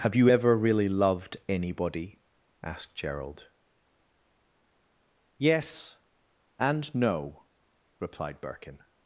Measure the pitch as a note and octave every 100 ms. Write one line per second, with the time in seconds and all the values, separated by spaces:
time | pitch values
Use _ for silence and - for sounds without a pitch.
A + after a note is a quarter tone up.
0 | A2 A2+ B2 B2 A#2+ A2+ A2+ G#2+ G2+ G2
1 | G2 F#2 F2+ - - F#2+ F2+ F2 F2 E2
2 | F2+ - _ _ _ _ E2 D#2 - -
3 | D#2 C#2+ C#2 C#2+ - _ _ _ _ _
4 | _ _ _ _ _ _ _ _ _ _
5 | _ _ _ _ C#3+ D#3+ D3 - - -
6 | _ _ _ _ _ - C3 D3+ C#3+ B2+
7 | A#2+ E2+ C#2+ C#2+ _ _ _ _ _ _
8 | F2+ - D2+ C#2 C#2 - - C#2 _ _